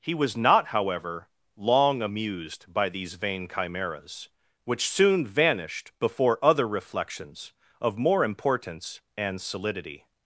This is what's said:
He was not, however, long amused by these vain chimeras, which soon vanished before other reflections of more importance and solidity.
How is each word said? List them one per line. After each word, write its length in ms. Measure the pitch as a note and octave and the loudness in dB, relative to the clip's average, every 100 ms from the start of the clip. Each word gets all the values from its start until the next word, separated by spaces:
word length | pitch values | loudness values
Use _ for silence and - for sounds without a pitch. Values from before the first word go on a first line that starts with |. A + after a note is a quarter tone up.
He 120 | - | -4
was 200 | E3 C#3 | -2 -2
not, 320 | A2+ A#2+ G#3 - | 2 6 6 4
however, 600 | A2 G2 F2+ E2+ E2+ - _ _ | 0 0 -2 -6 -10 -12 _ _
long 460 | - G#2 B2+ C#3 C3+ | -4 2 4 4 2
amused 640 | G#2+ G#2+ A2 F#2 D#2 - - | -4 -4 -4 -6 -8 -14 -6
by 160 | F2 G2+ | -2 -2
these 240 | F#2 F2+ | -2 -8
vain 340 | F2 G#2 F#2+ F2+ | -6 -6 -4 -6
chimeras, 800 | - F2+ F2 F#2 D2 C#2+ - - _ _ _ | -6 -4 -4 -6 -6 -12 -18 -18 _ _ _
which 240 | - A#2+ - | -6 -4 -2
soon 360 | - G3 F#3+ | 4 4 4
vanished 680 | A#2+ G2 E3 A2+ D#2+ - - _ | 0 2 2 2 -6 -12 -14 _
before 400 | A#2 - B2+ A2+ | -4 2 2 6
other 240 | C#3+ D#3 A2+ | 4 4 0
reflections 880 | G#2 - G2 E2+ - D2+ - - _ _ _ | -2 -4 -6 -4 -8 -14 -16 -20 _ _ _
of 180 | A#2 G2+ | -2 2
more 260 | C#3+ F#3+ | 2 4
importance 760 | A#2 G2+ C#3 B2+ - D#2+ - - _ | 2 0 0 0 -4 -12 -14 -16 _
and 240 | - G2+ F#2+ | -6 -4 -4
solidity. 680 | - G2 G#2 G2 D#2+ C#2+ _ _ | -8 -6 -4 -4 -10 -16 _ _